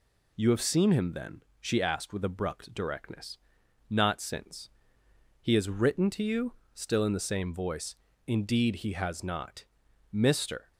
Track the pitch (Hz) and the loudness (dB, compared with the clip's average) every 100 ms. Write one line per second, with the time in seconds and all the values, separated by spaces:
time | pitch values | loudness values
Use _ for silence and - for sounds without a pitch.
0 | _ _ _ - 110 117 - 156 208 147 | _ _ _ 2 4 4 2 4 6 4
1 | 90 78 57 - _ _ - 117 90 78 | 2 -4 -10 -14 _ _ 0 2 2 0
2 | - 104 95 90 98 - - - 85 71 | -4 -4 -4 -2 -4 -4 -12 -6 -6 -6
3 | - - - - _ _ _ _ _ 110 | -10 -16 -14 -16 _ _ _ _ _ 2
4 | 104 - - - - - - _ _ _ | 2 0 -6 -8 -10 -18 -20 _ _ _
5 | _ _ _ _ - 113 98 98 123 - | _ _ _ _ 0 2 2 2 0 2
6 | 196 - 214 226 240 - _ - - 110 | 0 0 -2 -2 -4 -8 _ -14 0 2
7 | 107 95 - 98 90 85 90 78 - - | 2 0 0 -2 -2 -4 -4 -4 -10 -14
8 | _ _ - 113 101 120 117 95 110 90 | _ _ -2 -2 2 2 2 0 -6 -4
9 | 90 85 90 85 - - - _ _ _ | -4 -4 -6 -6 -8 -16 -20 _ _ _
10 | _ 104 123 147 - - - | _ 2 4 4 -2 -8 -10